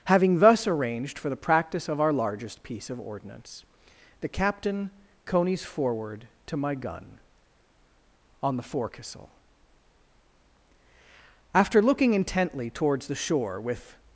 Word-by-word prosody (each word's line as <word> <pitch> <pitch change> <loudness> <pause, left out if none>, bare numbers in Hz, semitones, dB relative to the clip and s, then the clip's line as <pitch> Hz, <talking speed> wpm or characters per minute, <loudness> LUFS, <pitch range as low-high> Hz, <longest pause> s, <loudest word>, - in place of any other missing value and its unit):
Having 190 -2 +5
thus 225 +1 +8
arranged 135 - -2
for 150 - -4
the 130 - -4
practice 160 +1 +1
of 150 -2 -2
our 155 0 +4
largest 110 -4 -4
piece 115 -5 -10
of 125 -1 -8
ordnance, 105 -3 -14 0.6
the - - -5
captain 200 0 -2 0.4
conies 180 0 +1
forward 115 -5 -5 0.2
to 160 - -5
my 145 0 -2
gun 130 -2 -11 1.2
on 135 -1 -1
the 120 - -6
forecastle. - - -8 2.2
After 195 +4 +6
looking 265 0 +4
intently 180 - -1
towards 140 -1 -1
the 145 - -4
shore 125 - -2
with 120 +2 -7
150 Hz, 125 wpm, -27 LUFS, 125-185 Hz, 2.2 s, thus